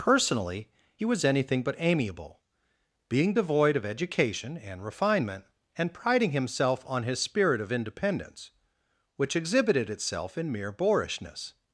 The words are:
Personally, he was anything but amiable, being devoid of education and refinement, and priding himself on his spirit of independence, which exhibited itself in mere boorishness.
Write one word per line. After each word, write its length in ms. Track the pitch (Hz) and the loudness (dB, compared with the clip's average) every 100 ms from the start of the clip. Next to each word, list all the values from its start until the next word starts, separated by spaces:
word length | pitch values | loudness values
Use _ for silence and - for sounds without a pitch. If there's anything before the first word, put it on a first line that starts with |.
Personally, 640 | - 262 - 120 87 95 - _ _ _ | 6 4 4 0 -2 -6 -10 _ _ _
he 80 | |
was 180 | 220 220 | -2 2
anything 380 | 143 139 135 127 | 4 4 2 0
but 140 | 127 - | 0 0
amiable, 640 | 165 170 107 85 76 - _ _ _ _ _ _ _ | 0 2 0 -6 -14 -18 _ _ _ _ _ _ _
being 280 | 123 180 | 2 2
devoid 420 | 208 170 147 147 143 | 2 2 4 4 4
of 80 | |
education 720 | 101 113 175 - 127 98 120 165 | -2 -4 -4 0 0 0 -8 -12
and 260 | 101 92 | -10 -8
refinement, 640 | 104 - 202 208 107 98 _ _ _ - | -10 -2 2 2 0 -4 _ _ _ -4
and 160 | 170 | -4
priding 380 | - 233 240 220 | -2 2 2 2
himself 540 | 139 127 - 131 131 - | 0 -2 0 0 0 -2
on 160 | 127 | -4
his 160 | 117 127 | -2 -2
spirit 400 | - - 185 120 | -2 2 2 2
of 100 | 101 | 0
independence, 800 | 120 107 - 202 175 - - - _ _ _ _ _ _ - | -2 -4 -4 -2 -2 -6 -16 -20 _ _ _ _ _ _ -4
which 180 | 135 170 | -2 0
exhibited 540 | 160 247 233 139 104 | 2 2 4 2 0
itself 480 | 104 - 87 87 - | -4 -4 -4 -6 -6
in 160 | 165 | -4
mere 180 | 107 101 | -4 -6
boorishness. 800 | 101 190 190 - - 80 - - _ _ | 0 2 2 0 -6 -10 -12 -14 _ _